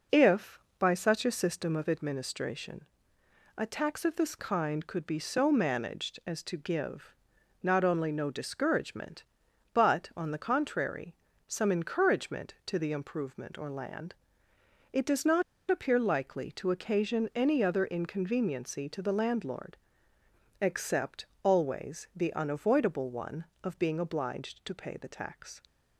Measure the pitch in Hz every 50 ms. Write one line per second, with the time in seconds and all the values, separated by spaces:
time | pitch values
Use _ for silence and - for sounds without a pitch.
0 | _ _ - 294 285 202 175 214 - - - - _ _ _ _ 185 185 175 180
1 | - 226 220 - - 240 - - - 175 - - - 165 160 156 151 - 160 -
2 | 151 147 139 135 127 - - - 135 - 117 - - - - - - _ _ _
3 | _ _ _ _ _ _ _ _ _ _ _ - 220 214 - - 302 302 302 -
4 | - 339 311 - 320 - - _ - - 202 175 156 151 151 156 156 - - 180
5 | 156 - 160 156 - - - 254 269 302 302 240 180 143 127 120 113 - - -
6 | - - - - _ - 165 - - - - 151 - - 170 156 135 - 120 151
7 | - - _ _ _ _ _ _ _ _ _ _ - 180 185 185 180 180 175 165
8 | 160 160 151 151 147 147 139 - 127 - - - 269 320 294 160 - - - 107
9 | - - - - - _ _ _ _ _ _ _ _ _ _ 233 226 180 131 170
10 | - - - - 165 156 151 151 - - 247 294 302 - - 170 143 - - -
11 | - 175 - _ _ _ _ _ _ _ - - 220 202 185 170 165 - - -
12 | 381 381 220 131 - - 143 127 - - - _ _ - - 170 156 151 151 143
13 | 147 - - 160 143 135 - - 123 - - - 151 147 135 139 127 - - -
14 | 160 180 - _ _ _ _ _ _ _ _ _ _ _ _ _ _ _ - 262
15 | 262 - 285 269 - 311 320 339 359 _ _ _ _ - 370 370 - - 247 247
16 | 240 202 160 139 135 - - 139 127 - - - - 185 180 180 - - 214 202
17 | 214 202 240 226 226 208 _ 240 254 294 311 277 214 180 170 190 190 - 175 170
18 | 170 - - 196 185 180 240 254 240 180 139 123 127 - - 147 139 147 - -
19 | 180 202 196 208 220 233 240 226 - 131 123 - - - - _ _ _ _ _
20 | _ _ _ _ _ _ _ _ _ _ _ _ 208 185 180 - - - 175 143
21 | 127 - - - - _ _ _ - 196 190 180 160 135 - - - - 165 -
22 | - _ _ 175 175 165 - - 156 147 147 147 - 214 247 302 240 196 151 139
23 | 131 127 123 117 - - - 156 165 _ _ _ - 190 170 _ 180 160 156 160
24 | 175 165 - 151 131 123 127 139 135 - - - _ - 180 - - 151 - -
25 | - - - - - - 165 _ - - - - _ _ _ _ _ _ _